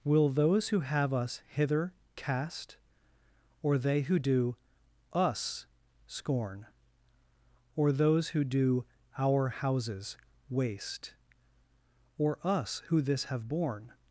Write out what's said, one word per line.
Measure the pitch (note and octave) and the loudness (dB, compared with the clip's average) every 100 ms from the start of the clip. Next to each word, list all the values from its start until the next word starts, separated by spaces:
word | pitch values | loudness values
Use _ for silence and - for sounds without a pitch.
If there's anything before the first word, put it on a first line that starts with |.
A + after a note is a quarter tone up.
Will | C#3+ D#3 D3 | 4 4 4
those | C3+ D3+ G3+ - | 4 4 2 2
who | G#3 | -2
have | C3 D3 C#3 | 0 0 0
us | C3 A#2+ - - | 0 -2 -8 -8
hither | - D3 D3+ F3+ _ _ | -2 0 0 -2 _ _
cast? | - - B2+ D#3 - - - _ _ _ _ _ _ _ _ | -10 -4 -4 -4 -10 -16 -20 _ _ _ _ _ _ _ _
Or | D3 C#3 | 0 2
they | C3+ C#3+ | 2 0
who | C#3 F#3 | 2 0
do | C3+ C3 B2 B2 _ _ _ _ _ | 2 2 2 -4 _ _ _ _ _
us | F3 F3+ G#2+ - - - _ _ _ - | 0 0 -2 -8 -10 -16 _ _ _ -16
scorn? | - - B2+ G#2 G2 A2 _ _ _ _ _ _ _ _ _ _ | -10 -4 -2 -4 -10 -16 _ _ _ _ _ _ _ _ _ _
Or | - D3 | 0 0
those | C#3 D3+ D#3+ D#3+ | 4 4 4 2
who | D#3 | -2
do | C#3 C3+ C3 B2+ B2 _ _ - | 0 2 2 2 -2 _ _ -2
our | C3+ C#3 C3 | 2 2 0
houses | - C3+ C3 A#2 G2 G2+ - _ _ - | -2 -2 0 -2 -8 -10 -16 _ _ -6
waste? | B2+ B2+ G2 - - - _ _ _ _ _ _ _ _ _ _ - | -2 -2 -4 -10 -12 -14 _ _ _ _ _ _ _ _ _ _ -2
Or | D3+ D3 | 0 0
us | F3 F#3+ G#2+ - - | 0 0 -2 -8 0
who | D#3+ | 2
this | C3+ C3+ | 2 -2
have | - C3 A2+ | -2 -6 -2
borne? | D#3 D#3+ G#2 A#2 - _ | -2 -2 -4 -12 -20 _